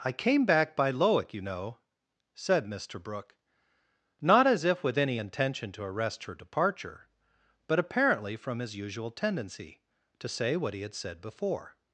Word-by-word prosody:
"I 130 - 0
came 250 - +3
back 155 -4 +4
by 135 -1 +3
Lowick, 130 - +3
you 105 -3 -9
know," 100 +4 -7 0.6
said - - +1
Mister 105 0 -9
Brooke, 105 +2 -11 0.8
not 220 - +8
as 240 -10 +4
if 180 0 +2
with 125 - -1
any 135 -4 +2
intention 115 0 -3
to 105 - -10
arrest 105 +1 -4
her - - -10
departure, - - -3 0.6
but 160 +2 +3
apparently 170 - +2
from 120 0 -6
his 110 -4 -7
usual 110 +3 -7
tendency 175 - -5 0.4
to - - -8
say - - -1
what 100 - -2
he 100 0 -8
had 105 0 -10
said 85 -5 -8
before. 110 - -6
115 Hz, 165 wpm, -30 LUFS, 105-160 Hz, 0.8 s, not